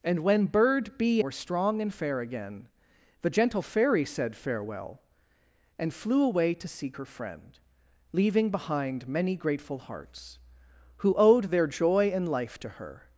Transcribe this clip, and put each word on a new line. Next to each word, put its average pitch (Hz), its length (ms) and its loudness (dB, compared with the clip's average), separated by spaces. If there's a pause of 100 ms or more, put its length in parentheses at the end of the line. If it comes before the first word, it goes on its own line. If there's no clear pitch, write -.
And 170 200 0
when 202 220 4
bird, 233 520 2
bee, 226 240 2
were 135 100 -2
strong 196 500 -2
and 208 120 -4
fair 143 260 -4
again, 113 480 -8 (540)
the 170 80 0
gentle 220 320 2
Fairy 214 440 2
said 117 300 -4
farewell, 107 640 -8 (800)
and 165 140 -4
flew 269 300 0
away 175 320 2
to 170 120 -14
seek - 300 -10
her 135 100 -10
friend, 92 540 -12 (540)
leaving 208 380 2
behind 135 560 -4
many 180 300 -2
grateful 147 420 -4
hearts, - 600 -14 (600)
who 196 160 2
owed 220 300 8
their 170 220 2
joy 185 460 2
and 185 160 -2
life 123 300 -4
to 113 120 -10
her. 73 320 -14 (140)